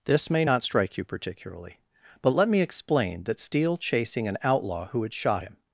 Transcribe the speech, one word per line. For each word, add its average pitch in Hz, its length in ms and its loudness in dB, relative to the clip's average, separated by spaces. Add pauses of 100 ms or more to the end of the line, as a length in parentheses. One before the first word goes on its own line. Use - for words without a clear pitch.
"This - 240 2
may 160 160 2
not 131 220 4
strike - 340 0
you 95 80 -6
particularly. 90 720 -12 (420)
But 131 100 4
let 185 180 4
me 202 120 4
explain 98 640 0
that 107 160 -2
Steele 165 380 0
chasing 117 500 -2
an 98 160 -2
outlaw 95 460 0
who 117 140 -2
had 110 100 -6
shot 101 300 -2
him. - 160 -16 (160)